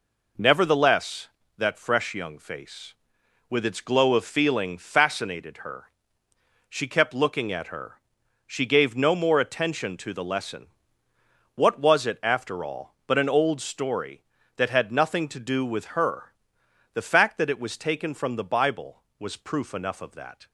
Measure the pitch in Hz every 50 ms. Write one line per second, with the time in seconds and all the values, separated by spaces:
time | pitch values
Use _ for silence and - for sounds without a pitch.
0 | _ _ _ _ _ _ _ - 104 127 147 160 190 151 151 143 143 139 117 92
1 | - - - - - _ _ _ _ _ _ - 107 104 101 - - - 120 117
2 | - - - 98 87 80 76 73 _ - 82 71 69 - - - - - _ _
3 | _ _ _ _ _ _ _ _ _ _ 123 120 110 113 98 - - - 123 131
4 | 135 131 127 113 101 - - 147 147 147 131 113 98 90 90 87 - - - 147
5 | 147 151 - - 120 98 90 85 82 80 78 - - 76 67 65 - _ _ _
6 | _ _ _ _ _ _ _ _ _ _ _ _ _ _ - - 147 131 - 165
7 | 151 - 127 123 147 147 - 147 120 107 92 85 82 - 85 76 64 55 - _
8 | _ _ _ _ _ _ _ _ _ _ - - 131 110 143 143 147 127 113 127
9 | 135 151 180 180 165 165 156 143 123 - - - 165 165 151 - - 101 92 87
10 | - 110 95 95 90 90 95 98 - - - - - _ _ _ _ _ _ _
11 | _ _ _ _ _ _ _ _ _ _ _ - 147 175 - 139 139 151 156 147
12 | 123 120 104 _ - 113 123 123 - - 95 87 82 71 67 64 69 - _ _
13 | _ - 131 135 139 139 147 151 156 160 156 135 - - - - 139 135 120 95
14 | 73 67 69 _ _ _ _ _ _ _ _ - 127 117 123 127 117 101 117 135
15 | 156 - - 175 160 143 - 127 113 110 131 131 131 123 113 107 - - - 165
16 | 170 120 73 65 - _ _ _ _ _ _ _ _ _ _ _ _ _ _ 117
17 | - - - 170 202 220 _ - 160 143 135 120 120 110 - - - 156 160 151
18 | - 160 139 - - 131 123 110 101 90 107 117 135 143 120 92 71 67 - _
19 | _ _ _ _ 104 101 - - _ - - 151 123 - - 98 90 95 95 -
20 | 90 - _ 82 67 64 62 _ - _